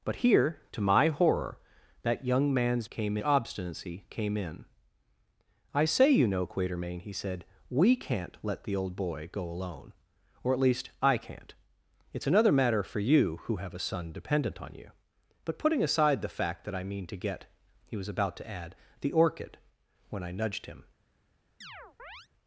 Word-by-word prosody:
But - - -3
here, 225 - +4
to 115 - -6
my 100 +10 +6
horror, 165 +2 +2 0.4
that 120 +3 -1
young 135 +3 +3
man's 120 -3 +1
came 105 -2 -3
obstinacy 95 - -2
came 105 -1 -2
in. 90 -6 -6 1.1
"I 145 +2 +4
say, 260 - +6
you 190 - +6
know, 95 -2 0
Quatermain," 90 -1 -4
he 100 +1 -10
said, 95 -3 -5 0.2
"we 180 - +6
can't 90 - -5
let - - -4
the 100 - -2
old 95 -1 -3
boy 85 -5 -5
go 90 -4 -5
alone, 85 -3 -8 0.5
or 130 - +2
at 130 - 0
least 130 -1 +2
I 135 -2 +5
can't. - - -15 0.6
It's - - -6
another 210 +8 +6
matter 120 -6 +4
for 105 - -6
you 105 - +4
who 115 - -2
have 95 -2 -8
a 90 - -9
son 85 -2 -4
dependent 145 - -2
on - - -11
you. - - -16 0.5
But 160 -1 -5
putting 310 -2 +2
aside 150 -2 +3
the - - -6
fact 85 0 -3
that 105 - -5
I 95 - -4
mean 100 -1 -6
to 100 - -8
get" - - -5 0.4
he - - -7
was 100 0 -6
about 100 -3 -2
to - - -11
add, 90 -4 -9 0.2
"the 140 - -2
orchid," 165 -1 +2 0.5
when 95 - -6
I 90 - -7
nudged 105 +2 -4
him. - - -15
105 Hz, 175 wpm, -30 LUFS, 90-140 Hz, 1.1 s, my